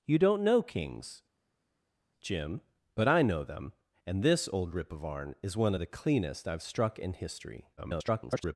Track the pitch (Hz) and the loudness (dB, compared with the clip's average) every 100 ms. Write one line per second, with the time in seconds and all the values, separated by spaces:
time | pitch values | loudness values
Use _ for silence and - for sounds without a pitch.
0 | - 156 190 208 208 240 - 95 71 58 | 2 6 6 6 4 4 2 -6 -6 -8
1 | - - _ _ _ _ _ _ _ _ | -14 -18 _ _ _ _ _ _ _ _
2 | _ _ - 90 76 90 _ _ _ - | _ _ -4 -4 -2 -6 _ _ _ 0
3 | 113 170 127 80 69 71 67 _ _ _ | 4 6 4 2 -4 -10 -12 _ _ _
4 | - 95 131 170 - 95 87 87 80 80 | -4 2 4 2 0 -2 -2 -4 -6 -8
5 | 76 71 71 - 98 107 107 95 85 - | -6 -6 -8 -8 -6 0 2 2 -4 -4
6 | 156 139 80 - 95 82 - - 110 - | 2 2 2 -4 -6 -6 -6 0 0 0
7 | 92 90 90 - - 57 - - - 82 | -8 -6 -8 -10 -14 -14 -18 -14 -6 -4
8 | - 110 - - 85 | 0 -2 -2 -4 -4